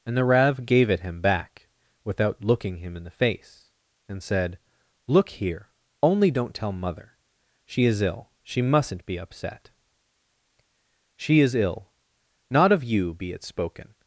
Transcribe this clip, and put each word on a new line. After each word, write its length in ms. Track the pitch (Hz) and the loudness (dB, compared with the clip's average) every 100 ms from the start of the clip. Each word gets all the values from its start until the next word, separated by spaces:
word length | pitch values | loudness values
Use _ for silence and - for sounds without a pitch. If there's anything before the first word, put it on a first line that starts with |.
And 120 | - 123 | -4 0
the 80 | |
Rav 400 | 127 127 139 131 | 4 4 4 0
gave 240 | 120 123 117 | 2 4 4
it 120 | 90 | 2
him 200 | 90 85 | -2 -2
back 460 | 95 92 80 - _ _ _ _ | 0 0 -4 -20 _ _ _ _
without 400 | 107 - 107 - | -8 -2 -2 -2
looking 340 | 101 120 101 87 | -2 -2 -2 -8
him 200 | 87 87 | -12 -12
in 60 | |
the 140 | 85 _ | -14 _
face, 540 | 123 98 - - _ _ _ _ - | -2 -2 -12 -20 _ _ _ _ -14
and 140 | 98 | -14
said: 340 | - 95 87 90 _ _ _ _ | -4 -2 -2 -6 _ _ _ _
"Look 240 | - 160 - | 0 2 2
here, 400 | - 95 82 - _ _ _ | -4 -6 -6 -14 _ _ _
only 300 | 151 202 196 | 2 4 2
don't 240 | 127 120 | 2 -4
tell 160 | - 107 | -6 -8
Mother! 460 | 92 90 82 - _ _ _ _ _ _ | -4 -6 -8 -16 _ _ _ _ _ _
She 180 | - | 0
is 160 | 120 104 | 2 2
ill, 300 | 98 92 - _ | -2 -4 -16 _
she 220 | - - | -8 -2
mustn't 420 | 127 147 139 90 - | 2 0 0 -10 -8
be 120 | 87 | -10
upset. 520 | 85 - - - _ _ _ _ _ _ _ _ _ _ _ _ _ _ _ _ | -10 -10 -12 -12 _ _ _ _ _ _ _ _ _ _ _ _ _ _ _ _
She 240 | - 156 | 2 4
is 160 | 139 120 | 4 2
ill, 320 | 95 - - _ _ _ _ _ _ | -2 -4 -16 _ _ _ _ _ _
not 220 | 135 190 | 2 4
of 140 | 196 | 2
you 280 | 120 110 87 | 0 0 0
be 200 | 82 90 | -6 -10
it 100 | 85 | -10
spoken 540 | - - 85 - - _ | -10 -6 -6 -8 -20 _